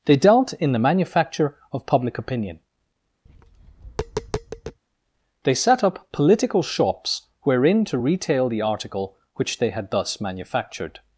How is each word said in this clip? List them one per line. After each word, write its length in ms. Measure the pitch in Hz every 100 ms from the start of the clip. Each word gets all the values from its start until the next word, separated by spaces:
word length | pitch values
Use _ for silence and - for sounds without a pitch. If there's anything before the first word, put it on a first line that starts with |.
They 100 | -
dealt 380 | 143 190 240 254
in 180 | - 151
the 80 | 120
manufacture 760 | 127 185 170 170 156 - 147 - _
of 140 | 135
public 320 | - 135 123 -
opinion. 420 | - 127 98 80 _ _ _ _ _ _ _ - - - - - - - - - - - - - - - _ _ _ _ _ _
They 100 | -
set 300 | 131 - 254
up 240 | 196 - _
political 500 | - 147 220 247 185
shops 600 | 160 - 110 - - - _ _
wherein 420 | 143 127 143 220 208
to 120 | 131
retail 520 | 123 185 - 135 127
the 140 | 110
article 540 | 107 107 - 98 95 _ _
which 240 | - 127 -
they 120 | 113
had 200 | 113 101
thus 300 | 101 95 -
manufactured. 800 | 101 92 87 123 - - 82 - _